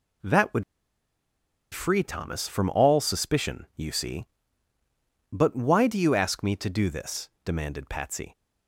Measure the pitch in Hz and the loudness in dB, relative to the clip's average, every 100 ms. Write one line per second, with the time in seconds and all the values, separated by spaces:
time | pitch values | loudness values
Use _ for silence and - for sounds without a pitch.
0 | _ _ 98 160 - 120 - _ _ _ | _ _ 0 2 2 -2 -6 _ _ _
1 | _ _ _ _ _ _ _ - - 196 | _ _ _ _ _ _ _ -6 0 0
2 | - - - - - - 95 - 139 151 | 0 -8 -8 -8 -6 0 2 4 6 4
3 | - 90 - 113 - 62 87 - 78 - | 0 -4 -2 -2 -2 -8 -14 -10 -6 -6
4 | 62 69 - _ _ _ _ _ _ _ | -6 -8 -12 _ _ _ _ _ _ _
5 | _ _ _ 98 156 127 123 185 254 214 | _ _ _ 0 0 2 4 4 4 4
6 | 170 110 95 - 101 101 104 95 98 73 | 4 4 2 0 -2 0 -2 0 0 -2
7 | - - - _ - 82 73 69 67 73 | -8 -12 -12 _ -4 -4 -4 -8 -8 -8
8 | 69 - 50 _ _ _ | -8 -8 -10 _ _ _